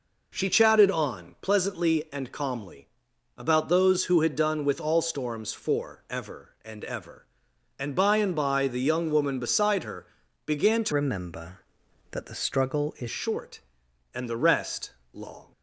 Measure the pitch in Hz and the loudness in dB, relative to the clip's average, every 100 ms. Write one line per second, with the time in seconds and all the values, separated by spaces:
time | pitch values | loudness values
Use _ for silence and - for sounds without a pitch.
0 | _ _ _ - 190 - 220 214 196 165 | _ _ _ -6 -2 4 6 8 6 6
1 | 143 98 82 - - 202 180 165 170 160 | 0 -2 -12 -8 2 2 2 -2 0 0
2 | - 139 127 - 143 120 95 71 _ _ | -2 -8 -8 -4 -4 -4 -8 -16 _ _
3 | _ _ _ - 123 156 135 180 190 185 | _ _ _ -8 2 2 4 4 4 2
4 | - 175 160 135 156 156 143 135 156 165 | 4 4 4 2 0 2 0 0 2 0
5 | 160 143 123 113 110 - - 131 80 73 | 0 -4 -4 -6 -8 -6 -2 -2 -2 -14
6 | _ 127 104 78 69 _ 110 107 - 120 | _ -8 -8 -14 -16 _ -14 -12 -8 -8
7 | 82 67 _ _ _ _ _ - 143 139 | -10 -20 _ _ _ _ _ -8 -2 2
8 | 202 214 208 160 143 139 135 123 131 165 | 2 2 2 0 0 2 0 0 0 0
9 | 165 151 143 131 117 - 208 202 110 90 | 2 2 2 -2 -2 0 2 0 -2 -10
10 | - _ _ _ - 147 196 226 220 147 | -14 _ _ _ -6 0 2 2 0 0
11 | 143 98 90 82 82 92 _ _ _ _ | 0 -2 -4 -8 -12 -16 _ _ _ _
12 | _ - - 113 - 135 131 147 147 - | _ -10 -8 -8 -4 -2 0 -2 -4 -6
13 | 120 - - 208 - - _ _ _ _ | -10 -6 -4 -4 -6 -20 _ _ _ _
14 | _ 123 123 117 160 131 95 - - _ | _ -10 -6 2 4 4 0 -10 -12 _
15 | _ 104 98 87 - _ | _ -14 -12 -14 -20 _